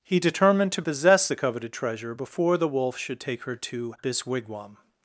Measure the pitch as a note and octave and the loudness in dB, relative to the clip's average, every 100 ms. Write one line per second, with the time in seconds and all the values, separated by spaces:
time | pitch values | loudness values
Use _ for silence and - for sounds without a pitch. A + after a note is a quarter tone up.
0 | _ F3+ F3 - G3 G3 G3 F#3+ E3 C#3+ | _ 2 2 4 4 6 0 -2 -4 2
1 | E3+ F#3+ - C#3+ C3+ A#2 A2+ - B2 A2+ | 6 6 4 0 -2 -2 -8 -6 -4 -4
2 | A#2 A2+ B2+ - E3+ F3 D#3+ C3+ B2+ - | -8 -8 -8 0 2 2 2 2 -2 -4
3 | - B2+ - A#2+ - C3 - B2 A#2 A2+ | -10 -8 -6 -6 -6 -8 -8 -6 -8 -4
4 | C3+ B2 B2 B2+ A2 G#2 G#2 G#2 _ _ | -4 -4 -4 -6 -6 -12 -12 -20 _ _